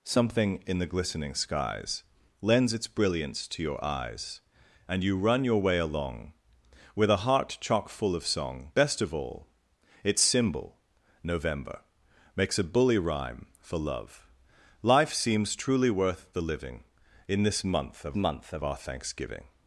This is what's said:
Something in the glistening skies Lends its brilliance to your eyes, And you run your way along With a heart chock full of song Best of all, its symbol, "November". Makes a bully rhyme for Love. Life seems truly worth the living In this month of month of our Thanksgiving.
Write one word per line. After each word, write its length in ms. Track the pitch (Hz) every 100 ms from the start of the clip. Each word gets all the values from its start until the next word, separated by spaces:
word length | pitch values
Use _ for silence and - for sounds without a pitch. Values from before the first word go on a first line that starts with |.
Something 600 | - 127 117 113 104 92
in 140 | - 92
the 80 | 85
glistening 480 | 90 90 80 73
skies 680 | 67 - 76 62 52 - - _ _ _ _
Lends 320 | 101 120 123
its 140 | 113 -
brilliance 600 | - 101 85 71 - -
to 140 | -
your 200 | 78 69
eyes, 580 | 76 69 60 55 - - _ _ _ _ -
And 160 | 92
you 140 | 95 95
run 280 | 104 127
your 160 | 127 110
way 160 | 95 87
along 560 | 80 76 69 58 53 _ _ _ _ - -
With 140 | - 107
a 140 | 98
heart 340 | 117 135 - -
chock 280 | - 110 -
full 260 | - 104
of 100 | 85
song 460 | - - 67 65 67
Best 280 | - 147 -
of 120 | 95
all, 340 | 76 62 87 - _ _ _ _ -
its 180 | 101 101
symbol, 560 | - 123 113 71 50 _ _ _ _ _
"November". 560 | 85 85 80 71 - - _ _ _ _ _
Makes 220 | - 98 -
a 60 |
bully 340 | 85 120 127 110
rhyme 500 | 85 73 64 60 - _
for 180 | - 85
Love. 480 | 73 62 52 - - _ _ _ - _
Life 320 | 110 131 151
seems 420 | - 120 107 104
truly 360 | - - 131 127
worth 380 | 95 92 87 -
the 80 | 90
living 400 | 82 73 65 60 - _ _ - -
In 160 | 98
this 200 | 104 -
month 400 | 95 85 67 -
of 140 | 78
month 380 | 85 92 71 -
of 120 | 85
our 120 | 71 71
Thanksgiving. 720 | - 65 - - 60 50 - _